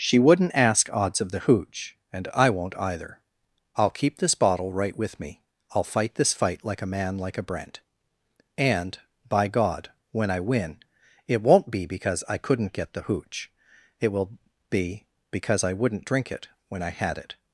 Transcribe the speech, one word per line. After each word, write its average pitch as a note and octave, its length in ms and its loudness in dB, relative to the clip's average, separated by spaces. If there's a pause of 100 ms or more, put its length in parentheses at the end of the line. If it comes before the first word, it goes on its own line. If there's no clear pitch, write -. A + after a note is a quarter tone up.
"She - 140 4
wouldn't E3 380 6
ask A#2 360 4
odds G2+ 300 0
of F#2+ 100 -4
the F#2+ 100 -4
hooch - 540 0 (160)
and F#2 220 -8
I C3 160 4
won't F#2 260 -4
either! F2 460 -6 (540)
I'll G#2 160 4
keep - 260 -2
this F3 160 0
bottle F#2 400 2
right G2 240 -2
with A2 220 -4
me. D2+ 240 -12 (300)
I'll G2 100 2
fight A2 320 0
this - 180 2
fight F2+ 320 -2
like G#2 160 -4
a G2 80 -6
man F#2+ 300 -2
like F#2 180 -6
a G#2+ 60 -6
Brent! - 380 -10 (760)
And, G2+ 400 0 (320)
by G#2 180 2
God, G2+ 440 -2 (220)
when A2 180 -2
I F#2 100 -2
win, F#2+ 380 -2 (500)
it A#2 140 0
won't D#3 280 6
be F#2+ 140 -4
because F#2 460 -4
I G#2+ 80 -4
couldn't A2+ 340 0
get - 220 -6
the F2 80 -6
hooch! - 500 -6 (480)
It A2+ 80 0
will G2 300 -2 (320)
be F#2 340 -2 (260)
because G2+ 320 0
I F#2 120 -2
wouldn't G#2+ 320 -4
drink C3 260 -4
it - 160 -12 (220)
when F#2 120 -6
I E2+ 100 -6
had E2+ 260 -4
it!" - 160 -16 (200)